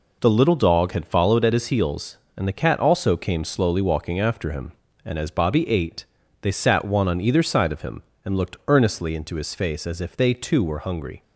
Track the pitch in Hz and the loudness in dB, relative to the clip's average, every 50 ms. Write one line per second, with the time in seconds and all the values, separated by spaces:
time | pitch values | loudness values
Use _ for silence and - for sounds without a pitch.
0 | _ _ _ _ - 117 107 110 139 160 175 139 107 90 85 85 87 90 - 92 | _ _ _ _ 2 4 4 6 4 4 4 4 4 4 4 4 2 0 -2 -6
1 | 76 - - 90 87 98 113 117 113 113 113 120 - - 139 117 90 73 76 - | -4 0 0 2 4 4 4 4 2 2 2 0 -2 -2 0 0 0 0 -2 -6
2 | - - - _ _ _ _ - 98 95 95 - - 165 151 - - 147 175 - | -10 -14 -16 _ _ _ _ -4 -4 -4 -2 0 0 0 0 2 2 2 2 2
3 | - 110 87 87 - - 90 80 82 - - - 95 87 87 95 98 92 80 76 | 2 0 0 0 0 -2 -2 -2 -4 -6 -2 -2 0 0 2 0 0 0 0 -2
4 | - - 87 92 104 113 113 - - 78 73 69 62 78 - _ _ _ _ _ | -2 -4 -4 -2 -2 -2 -2 -4 -6 -6 -6 -6 -8 -10 -14 _ _ _ _ _
5 | _ - 82 78 78 80 _ - 85 90 101 160 165 - 113 95 85 80 - - | _ -8 -6 -6 -6 -4 _ 0 0 2 2 0 0 2 0 0 0 -2 -6 -14
6 | - _ _ _ _ _ _ _ - 101 95 - - 131 104 87 - 101 101 101 | -18 _ _ _ _ _ _ _ -4 -4 -4 0 2 2 2 2 0 0 0 2
7 | 98 90 87 87 92 117 127 160 165 - - 131 95 78 76 - - 67 53 - | 2 2 0 0 0 2 2 2 0 2 0 0 0 0 -2 -6 -8 -10 -10 -12
8 | _ _ _ _ _ - 98 95 90 - - - _ - 147 139 120 107 - - | _ _ _ _ _ -2 0 0 -2 -2 -6 -10 _ 2 4 4 4 4 0 -4
9 | 85 80 80 80 76 - 87 80 73 - - - 98 85 76 78 - 87 85 87 | -6 -6 -4 -6 -8 -8 -8 -8 -8 -8 -6 -4 -4 -4 -4 -6 -6 -8 -6 -6
10 | 90 85 - - 131 127 123 123 - - 175 139 95 78 76 73 - 92 90 82 | -8 -8 -2 0 0 0 0 -2 -2 0 0 0 2 0 -4 -4 -4 -6 -6 -6
11 | 71 65 - - _ _ _ | -6 -10 -14 -16 _ _ _